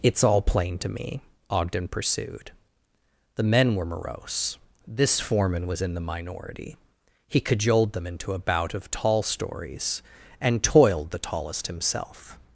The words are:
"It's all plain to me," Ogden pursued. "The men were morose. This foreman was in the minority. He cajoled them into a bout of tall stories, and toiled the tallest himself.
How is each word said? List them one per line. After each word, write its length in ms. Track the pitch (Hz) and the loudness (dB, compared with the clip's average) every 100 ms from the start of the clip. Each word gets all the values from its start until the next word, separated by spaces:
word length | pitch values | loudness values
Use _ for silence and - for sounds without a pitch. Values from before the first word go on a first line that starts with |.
"It's 200 | 123 - | 2 4
all 180 | 117 104 | 4 6
plain 360 | - 101 90 90 | 4 2 0 -4
to 100 | 101 | -4
me," 320 | 101 - 139 - _ _ | -6 -8 -10 -12 _ _
Ogden 380 | 95 87 92 90 | -2 0 -2 -4
pursued. 640 | 107 - - - - - - _ _ _ _ _ _ _ | -4 -4 -4 -6 -12 -16 -20 _ _ _ _ _ _ _
"The 80 | - | -2
men 320 | 107 117 127 | 4 4 4
were 100 | 101 | 2
morose. 720 | 85 85 - - - - - - _ _ - | -2 -6 -6 -8 -8 -6 -6 -8 _ _ -10
This 320 | 113 139 - | 0 0 0
foreman 480 | - 107 95 87 90 | 0 2 2 0 -4
was 140 | 90 | -2
in 120 | 95 | -2
the 80 | 87 | -2
minority. 760 | 82 85 85 - - - - - _ _ _ _ _ | -4 -6 -8 -10 -12 -12 -14 -16 _ _ _ _ _
He 120 | 135 | -2
cajoled 540 | - 110 107 113 110 | 2 0 4 4 4
them 140 | 98 87 | -2 -8
into 260 | 87 - | -8 -6
a 60 | 95 | -4
bout 340 | 90 85 85 | 0 0 0
of 180 | 98 - | -6 -6
tall 320 | - 110 110 | -2 2 2
stories, 760 | - - - - 76 - - - - - - - | 0 -4 -6 -6 -10 -6 -6 -6 -10 -20 -20 -4
and 220 | 131 117 | 0 2
toiled 480 | - 156 120 82 78 | 6 8 8 4 -4
the 80 | - | -8
tallest 480 | - 85 76 - - | -6 -6 -6 -8 -8
himself. 680 | 85 - - - - - - - | -4 -4 -4 -8 -14 -20 -20 -20